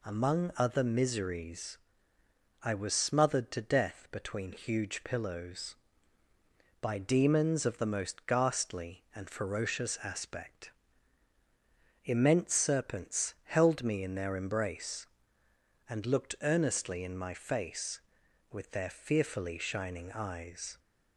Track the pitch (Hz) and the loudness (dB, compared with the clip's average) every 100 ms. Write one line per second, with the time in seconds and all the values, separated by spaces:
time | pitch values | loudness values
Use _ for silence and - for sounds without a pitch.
0 | 107 104 127 165 175 - 123 139 123 113 | -4 0 2 2 0 0 2 2 2 2
1 | 127 113 92 87 82 85 - - _ _ | 2 2 -2 -4 -8 -10 -12 -14 _ _
2 | _ _ _ _ _ _ 117 104 104 - | _ _ _ _ _ _ -4 -2 -2 0
3 | - 147 151 135 117 - 110 139 95 - | 2 6 6 4 0 -8 2 4 4 -4
4 | - - - 107 92 92 - 110 101 - | -12 -10 -6 -6 -6 -8 -2 0 0 -6
5 | - 123 104 87 87 90 - - _ _ | -2 -2 -2 -6 -8 -10 -12 -14 _ _
6 | _ _ _ _ _ _ _ _ 113 104 | _ _ _ _ _ _ _ _ -4 -4
7 | 95 131 139 151 156 160 120 - 107 104 | 2 6 6 6 4 2 0 0 0 0
8 | 92 - - 123 131 - - 90 85 90 | -2 -8 0 2 2 0 -6 -6 -10 -14
9 | _ 107 92 - 98 101 113 - 120 - | _ -14 -12 -6 -4 -2 -2 -2 -4 -4
10 | 101 92 - 87 85 _ - _ _ _ | -6 -8 -8 -10 -12 _ -20 _ _ _
11 | _ _ _ _ _ _ _ _ _ _ | _ _ _ _ _ _ _ _ _ _
12 | - 120 135 170 - - - 139 - 98 | 0 6 8 6 4 0 2 2 0 -8
13 | 87 - - - - 160 165 156 120 101 | -4 -4 -4 -6 0 6 6 6 -2 -2
14 | 95 92 98 95 95 110 104 80 - - | -2 -2 -2 -2 0 0 0 -4 -10 -10
15 | - _ _ _ _ _ _ _ - 110 | -12 _ _ _ _ _ _ _ -8 -6
16 | 107 131 - - 147 170 147 - - 90 | 0 0 -2 -4 0 2 2 0 -4 -6
17 | 92 92 92 87 - 127 82 - - - | -6 -6 -6 -8 -4 -4 -4 -8 -8 -10
18 | _ _ _ _ _ 104 - 101 92 - | _ _ _ _ _ -12 -8 -6 -6 -8
19 | - 151 - - 87 85 - 107 92 87 | 0 2 2 -4 -6 -6 -6 -4 -6 -8
20 | 90 107 104 87 85 87 - - _ _ | -10 -8 -6 -6 -10 -12 -12 -14 _ _
21 | _ | _